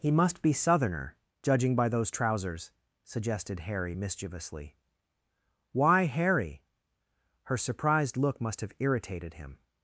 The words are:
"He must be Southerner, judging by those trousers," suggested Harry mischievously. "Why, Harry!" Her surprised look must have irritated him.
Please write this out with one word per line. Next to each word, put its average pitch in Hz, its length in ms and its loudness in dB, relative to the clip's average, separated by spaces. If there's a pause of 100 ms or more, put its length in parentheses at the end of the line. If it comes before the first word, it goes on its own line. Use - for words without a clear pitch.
"He 151 80 2
must 165 320 4
be 156 100 4
Southerner, 107 640 0 (280)
judging 127 320 4
by 120 120 4
those 113 220 0
trousers," 95 640 -2 (320)
suggested 104 560 -4
Harry 90 360 -4
mischievously. 87 840 -8 (960)
"Why, 170 320 6
Harry!" 135 580 0 (800)
Her 127 140 -2
surprised 151 580 0
look 135 240 0
must 113 220 -4
have 107 180 -8
irritated 98 540 -2
him. 69 240 -16 (260)